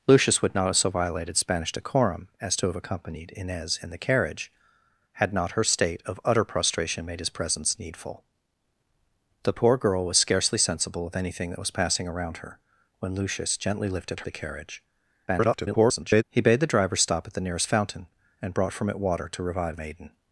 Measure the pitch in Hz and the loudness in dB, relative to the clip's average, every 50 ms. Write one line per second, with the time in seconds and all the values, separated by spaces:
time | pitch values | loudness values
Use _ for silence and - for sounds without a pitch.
0 | _ - 135 135 - - - - - 95 - 98 92 92 90 - - 95 92 90 | _ 10 8 8 8 4 2 2 2 0 2 2 2 4 2 2 2 2 2 0
1 | 90 87 82 82 85 85 85 - - - 90 85 80 - - - - - - 135 | 0 0 -2 -4 -6 -2 -2 -2 0 2 0 0 0 -4 -6 -6 -8 0 2 4
2 | 123 98 85 85 90 _ _ _ - 95 - - - 92 85 90 - - 98 87 | 4 4 2 -4 -10 _ _ _ -4 -4 -2 0 0 -2 -2 -4 -6 -6 -8 -6
3 | - 85 78 76 82 - - 101 95 90 90 85 78 87 - - - 85 87 - | -6 -10 -10 -10 -12 -12 -12 -10 -8 -6 -6 -6 -4 -6 -6 -6 -6 -12 -10 -6
4 | - - 131 127 92 78 80 - - - _ _ _ _ _ _ _ _ _ _ | 0 0 2 2 2 -2 -4 -10 -12 -14 _ _ _ _ _ _ _ _ _ _
5 | _ _ _ - 107 92 101 95 87 - - - 87 - - - 95 85 85 - | _ _ _ -2 -2 0 2 -2 -2 0 0 0 2 2 2 2 0 -2 -2 -6
6 | _ - 92 - - 127 113 113 98 - - 90 85 - - - 85 82 - - | _ -8 -10 -2 0 2 4 4 2 2 0 0 0 0 0 0 -4 -4 -4 -6
7 | 82 85 87 85 82 - _ - 87 80 - 78 76 - - - 95 80 82 - | -6 -8 -8 -6 -6 -6 _ -4 -4 -2 -2 -2 -2 -4 -4 -4 -8 -12 -12 -10
8 | - 73 - - _ _ _ _ _ _ _ _ _ _ _ _ _ _ _ _ | -12 -12 -12 -12 _ _ _ _ _ _ _ _ _ _ _ _ _ _ _ _
9 | _ _ _ _ _ _ _ _ _ 101 98 - 120 117 127 131 - 104 95 92 | _ _ _ _ _ _ _ _ _ -2 0 4 4 4 4 4 2 0 0 2
10 | 90 87 87 - - - 92 95 - - - 107 - - 85 82 - 87 - 87 | -2 2 2 2 2 4 2 2 2 0 2 2 0 0 0 -2 -4 -4 -4 -6
11 | 85 85 - 92 92 90 - - 90 85 90 - 101 - - - 92 85 - - | -6 -4 -4 -4 -4 -4 -4 -6 -6 -6 -6 -6 -6 -6 -2 0 0 0 0 -2
12 | 90 87 82 87 87 82 80 - - - - _ _ _ _ _ _ _ _ _ | -2 -4 -4 -4 -4 -6 -6 -10 -14 -14 -16 _ _ _ _ _ _ _ _ _
13 | - 92 95 98 98 92 - - 82 - - - - 98 104 101 104 101 92 87 | -6 -4 -2 -2 -2 -2 -4 -4 -4 -4 -4 -2 -2 -2 -2 -2 -2 -2 -2 -4
14 | - - 90 - - - - - - 76 71 76 78 - - - _ _ _ _ | -6 -6 -8 -8 -8 -10 -10 -8 -10 -8 -10 -10 -12 -14 -16 -18 _ _ _ _
15 | _ _ _ _ _ - 95 87 113 113 - - - 101 104 110 110 120 - - | _ _ _ _ _ 0 2 4 4 4 2 0 -2 0 4 6 6 6 4 0
16 | - - 107 110 110 _ _ 123 113 117 113 127 165 156 - 107 95 95 104 - | 2 4 4 4 4 _ _ 4 6 6 4 4 2 2 4 2 2 2 2 0
17 | - - 90 85 - - - - 92 92 87 85 - - 117 110 104 - - 92 | 0 2 0 -2 -2 -6 -6 -6 -4 -4 -2 -4 -2 2 2 2 2 0 -6 -14
18 | 90 - _ _ _ _ _ _ - 95 90 - 95 92 - - 107 101 95 95 | -16 -16 _ _ _ _ _ _ -8 -4 0 0 0 0 -2 -2 -2 -2 -2 -2
19 | 98 95 87 82 78 80 - - 90 90 87 92 87 82 78 80 78 78 76 _ | -2 -2 -2 -2 -4 -10 -8 -6 -6 -4 -2 -2 -4 -4 -6 -8 -10 -10 -12 _
20 | 76 73 _ _ _ _ | -18 -20 _ _ _ _